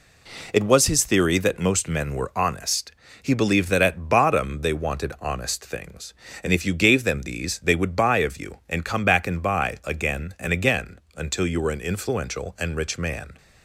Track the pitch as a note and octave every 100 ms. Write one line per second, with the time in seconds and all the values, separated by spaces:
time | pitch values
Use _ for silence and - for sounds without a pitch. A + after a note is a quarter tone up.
0 | _ _ - - - G#2+ G#2 C3 - -
1 | - G2 E2+ F2+ G2 - F2+ F#2+ - D#2
2 | D2 C2+ B1+ F#2 F2+ G1+ - - - _
3 | - - - B2 G#2+ G2+ F2 F#2 F#2 E2
4 | E2 G#2+ D3+ F#2+ C2+ D2 D#2+ D#2 D#2+ C#2
5 | D#2 - D2 C2 A#1+ - - A1+ - -
6 | - _ - - - F2+ - E2+ G#2+ C3
7 | A2+ C#2+ B1 A#1 D#2 - E2+ E2+ F#2 F2+
8 | A#2 A#2 D2+ - G1+ - - E2+ E2 A2+
9 | G2+ F2 G2 E2+ F#2+ F#2+ C2 - - D#2
10 | D#2 C#2 E2 - D#2 F2 B2+ F2+ A1 -
11 | _ - D#2 - F2 E2 D#2 D2 C#2 G#2
12 | - A#2+ B1+ C2 B1+ - E2+ D#2 D2+ -
13 | E2+ B1 - - _ _